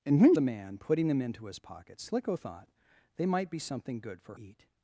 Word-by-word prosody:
And, 145 +1 +5
when - - +10
the 155 - +5
man 100 -7 -3
putting 155 +9 0
them 140 -3 +2
into 115 -3 -8
his 95 -3 -12
pocket, - - -18
Slicko 225 -5 -3
thought - - -14 0.5
they 165 - -1
might 185 -1 0
be 165 - -6
something 130 -4 -7
good 95 -6 -13
for 105 - -17
eat. 105 -1 -22
135 Hz, 225 wpm, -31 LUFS, 110-165 Hz, 0.5 s, when